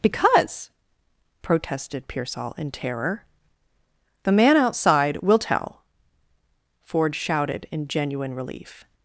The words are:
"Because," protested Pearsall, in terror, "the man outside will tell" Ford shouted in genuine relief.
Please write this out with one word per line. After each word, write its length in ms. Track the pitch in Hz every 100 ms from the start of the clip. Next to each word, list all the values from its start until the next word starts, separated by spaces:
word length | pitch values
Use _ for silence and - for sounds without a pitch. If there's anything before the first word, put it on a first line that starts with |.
"Because," 680 | 220 - 440 508 - - - _ _ _ _ _ _ _
protested 640 | - 165 - 135 - 135 -
Pearsall, 480 | 131 120 - 120 -
in 140 | 151
terror, 540 | - 127 117 131 208 _ _ _ _ _ _ _ _ _ _
"the 80 | -
man 260 | 202 240 302
outside 600 | 247 - 185 151 143 147
will 160 | 180 220
tell" 460 | - - - - _ _ _ _ _ _ _ _ _ _
Ford 300 | _ 165 156
shouted 520 | 147 - 156 147 - -
in 160 | 156 147
genuine 480 | 156 147 139 135 127
relief. 500 | 127 - - - _ _